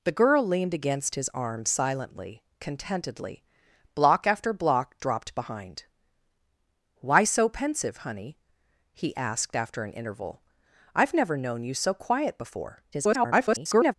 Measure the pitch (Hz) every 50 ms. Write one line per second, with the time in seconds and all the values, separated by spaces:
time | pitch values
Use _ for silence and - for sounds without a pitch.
0 | _ 175 151 - 226 269 294 294 254 190 180 185 185 180 175 156 139 143 139 139
1 | 139 - - 139 131 - - 131 123 113 113 113 113 - - - 135 135 135 135
2 | 127 - - - 92 95 107 - _ _ _ _ - - 143 139 - - 202 180
3 | - - 110 - 104 98 - _ _ _ _ _ _ _ _ _ _ _ _ 147
4 | 147 143 165 180 - 202 214 - - 233 220 180 175 156 135 123 135 _ _ _
5 | - 135 117 113 - - - 127 123 - 117 104 98 92 76 - - _ _ _
6 | _ _ _ _ _ _ _ _ _ _ _ _ _ _ _ _ _ _ _ _
7 | - 127 143 180 214 - - - 220 226 - - 269 302 302 - - 113 - -
8 | - 139 110 98 98 131 - _ _ _ _ _ _ _ _ _ _ _ _ -
9 | - 147 - - 127 113 110 - - _ - 123 113 - - 123 110 101 - -
10 | 117 113 98 104 101 85 - _ _ _ _ _ _ _ _ _ _ _ _ -
11 | 262 277 - 330 254 170 151 135 127 123 117 117 117 123 135 - - 185 196 _
12 | - - 240 269 302 254 - - 120 - - 98 69 - - _ _ _ - 147
13 | 143 208 220 262 - - 156 214 - - 160 - 156 - - 220 339 294 -